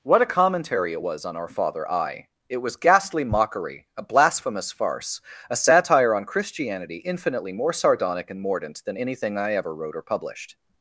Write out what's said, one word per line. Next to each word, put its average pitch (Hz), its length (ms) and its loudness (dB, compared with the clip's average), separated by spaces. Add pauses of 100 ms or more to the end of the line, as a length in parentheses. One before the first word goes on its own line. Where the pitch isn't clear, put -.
What 196 200 6
a - 20 6
commentary 175 680 0
it 82 80 -6
was 82 240 -4
on" 85 100 -6
Our 85 140 -6
Father 80 420 -2
I" 80 360 -4 (200)
It 127 120 -6
was 120 180 -6
ghastly 175 480 4
mockery, 104 600 -2 (120)
a 110 40 -10
blasphemous 117 680 2
farce, 71 480 -4 (300)
a 120 80 -4
satire 131 580 6
on 101 80 -2
Christianity 101 840 -6
infinitely 139 460 -4
more 127 220 -2
sardonic 95 580 0
and 95 80 -10
mordant 87 460 -4
than 98 120 -6
anything 117 440 -4
I 104 160 0
ever 82 200 -2
wrote 78 220 -8
or 80 60 -8
published. - 520 -6 (260)